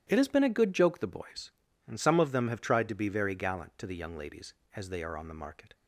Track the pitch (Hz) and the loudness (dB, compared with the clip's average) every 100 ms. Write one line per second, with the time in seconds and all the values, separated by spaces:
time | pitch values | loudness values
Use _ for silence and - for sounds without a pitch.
0 | - 214 277 277 277 220 214 185 175 - | 2 2 4 4 2 4 2 6 4 4
1 | 98 82 - - - _ _ _ - 113 | -8 -8 -14 -16 -18 _ _ _ -14 0
2 | 156 170 151 131 120 117 - 117 110 101 | 4 4 4 2 -2 -4 2 2 2 -2
3 | 104 104 101 95 95 92 82 - 95 87 | -2 0 -2 -2 -4 -4 -10 -12 -10 -8
4 | 82 82 73 78 - _ _ - 92 90 | -8 -8 -10 -12 -18 _ _ -12 -8 -6
5 | 82 78 80 80 73 - - - | -6 -8 -10 -10 -12 -12 -20 -20